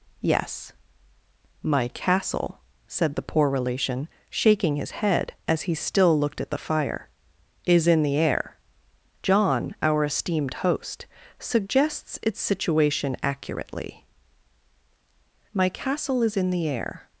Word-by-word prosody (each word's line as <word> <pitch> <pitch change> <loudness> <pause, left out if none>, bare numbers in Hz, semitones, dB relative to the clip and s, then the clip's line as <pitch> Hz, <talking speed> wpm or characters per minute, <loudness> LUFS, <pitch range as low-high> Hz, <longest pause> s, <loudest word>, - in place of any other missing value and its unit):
'Yes. - - -1 0.9
My 140 -5 +2
Castle,' 185 +9 -1 0.3
said 155 -6 0
the - - -2
poor 150 -2 +2
relation, 130 +1 -1 0.2
shaking 210 -9 +4
his 145 - -4
head 205 -4 0
as 160 -1 +1
he 170 -3 -1
still 170 -1 +4
looked 145 0 -2
at - - -7
the - - -1
fire,' 155 -2 -2 0.6
is 175 -2 +5
in 165 -2 +6
the 145 -1 +1
Air. 155 -4 +1 0.6
John 195 +1 +2
our 155 -1 +3
esteemed 150 -1 -1
host 180 - -2 0.3
suggests 265 +7 0
its 220 -2 -1
situation 155 -8 +1
accurately. 140 0 -5 1.5
My 185 -2 +3
Castle 270 +3 -1
is 220 -1 +1
in 185 -2 +1
the 175 -3 0
Air 135 -6 -5
160 Hz, 120 wpm, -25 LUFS, 145-195 Hz, 1.5 s, in